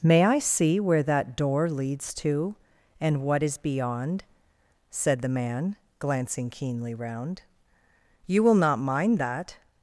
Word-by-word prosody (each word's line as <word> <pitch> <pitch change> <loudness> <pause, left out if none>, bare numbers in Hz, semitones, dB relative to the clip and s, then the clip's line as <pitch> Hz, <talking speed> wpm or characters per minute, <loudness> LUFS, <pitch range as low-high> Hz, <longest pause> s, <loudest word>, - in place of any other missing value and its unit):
'May 165 +2 +8
I 255 +8 +5
see 175 - +3
where 170 -7 +3
that 140 -3 0
door 145 +4 +1
leads 140 -1 -4
to, 155 +7 -2 0.4
and 155 -3 +1
what 145 +2 +1
is 150 -1 -1
beyond?' 135 - -3 0.7
said 140 -5 0
the 130 - -2
man, 130 +9 -3 0.2
glancing 130 -3 -3
keenly 120 -2 -6
round. 120 +10 -8 0.8
'You 205 +4 +3
will 230 -1 +8
not 155 -7 +4
mind 160 - +1
that? 120 - -4
145 Hz, 140 wpm, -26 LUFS, 130-165 Hz, 0.8 s, May